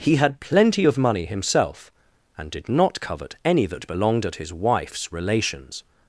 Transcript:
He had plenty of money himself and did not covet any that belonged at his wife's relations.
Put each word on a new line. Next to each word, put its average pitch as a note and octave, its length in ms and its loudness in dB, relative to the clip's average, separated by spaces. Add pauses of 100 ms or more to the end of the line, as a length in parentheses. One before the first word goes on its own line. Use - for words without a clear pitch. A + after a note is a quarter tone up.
He D#3 140 4
had C#3 240 2
plenty G3+ 480 4
of C3 100 4
money A2+ 300 2
himself G2 680 -2 (460)
and D2+ 120 -10
did - 200 -10
not D#3+ 320 2
covet - 420 -10
any D#3+ 220 2
that - 200 -10
belonged G#2 380 0
at F2 120 -6
his E2 140 -10
wife's F2 640 -4
relations. E2+ 720 -4 (240)